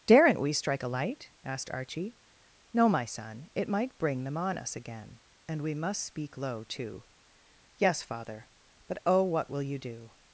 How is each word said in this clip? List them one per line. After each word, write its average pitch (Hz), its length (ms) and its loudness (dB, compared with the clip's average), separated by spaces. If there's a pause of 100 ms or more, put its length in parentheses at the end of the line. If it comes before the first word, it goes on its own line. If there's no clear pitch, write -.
"Daren't 254 340 8
we 143 100 2
strike 139 300 -2
a 127 60 -4
light?" 131 420 -4 (160)
asked 131 240 -8
Archie. 156 460 -6 (580)
"No, 233 160 6
my 139 160 2
son, 110 480 -12
it - 160 -2
might 220 300 -2
bring 135 240 0
them 139 120 -4
on 180 220 -2
us - 180 -8
again, 117 440 -12 (280)
and 156 140 -4
we 151 140 -2
must 170 300 -4
speak - 340 -10
low 123 260 -4
too." 110 400 -8 (720)
"Yes, 185 260 2
father; 113 460 -10 (400)
but 180 180 -6
oh 185 180 6
what 165 260 0
will 143 120 -4
you 139 160 -4
do? 117 340 -12 (220)